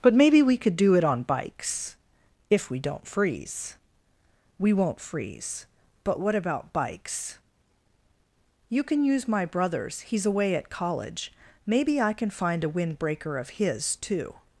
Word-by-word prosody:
But 250 -2 +8
maybe 300 +3 +10
we 255 -3 +5
could 220 -7 +1
do 195 +1 +6
it 175 - +5
on 140 -6 +2
bikes, 60 - -3 0.5
if 210 -9 +3
we 125 - -3
don't 145 +2 -6
freeze." 205 -1 -2 0.8
"We 205 +2 +4
won't 190 -5 +1
freeze. - - -7 0.4
But - - -1
what 205 +4 +1
about 185 -5 -3
bikes?" - - -4 1.3
"You 260 +4 0
can 300 -1 +1
use 275 -3 +2
my 210 -4 +1
brother's. 180 0 -2
He's 215 -3 -3
away 200 -2 +2
at - - -5
college. 175 -2 -5 0.4
Maybe 280 +5 +2
I 215 0 +3
can 215 -1 -3
find 175 -3 -1
a 155 -1 -2
windbreaker 155 -4 -3
of 125 - -10
his, - - 0
too." - - -5
200 Hz, 150 wpm, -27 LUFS, 170-235 Hz, 1.3 s, maybe